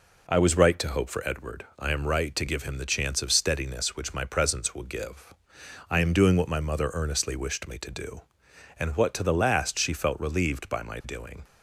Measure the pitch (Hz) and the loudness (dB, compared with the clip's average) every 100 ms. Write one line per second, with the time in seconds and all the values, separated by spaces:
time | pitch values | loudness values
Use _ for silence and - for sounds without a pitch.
0 | _ _ - 92 87 85 85 85 78 67 | _ _ 0 4 6 8 6 6 -2 -2
1 | - - - 67 64 - - - 71 73 | -2 -4 -6 -6 -10 -12 -16 -8 -4 -2
2 | 71 78 78 - 67 73 71 67 65 - | 0 0 0 -2 -4 -4 -4 -6 -4 -2
3 | 69 67 62 - - 76 67 62 - - | -2 -2 0 2 2 -2 -4 -4 -4 -4
4 | - - 65 - 73 64 - - 62 62 | -8 -6 -2 2 2 0 -6 -6 -10 -8
5 | 57 - - - _ - - - - 85 | -10 -12 -20 -20 _ -20 -18 -18 -2 2
6 | 85 85 95 90 82 78 76 76 73 85 | 4 8 8 8 4 -2 -2 -2 -2 -2
7 | 78 71 - 65 67 - - - - - | -2 -2 -2 -4 -4 -6 -8 -12 -10 -10
8 | - - _ _ _ - - - 82 76 | -10 -12 _ _ _ -20 -20 -6 -2 2
9 | 110 - 82 82 123 92 71 - - 82 | 0 2 2 4 4 2 0 -4 -4 0
10 | 78 - 78 82 82 64 - 60 57 58 | -2 0 -2 0 0 -2 -6 -6 -6 -12
11 | - 58 58 - - _ | -10 -10 -12 -16 -18 _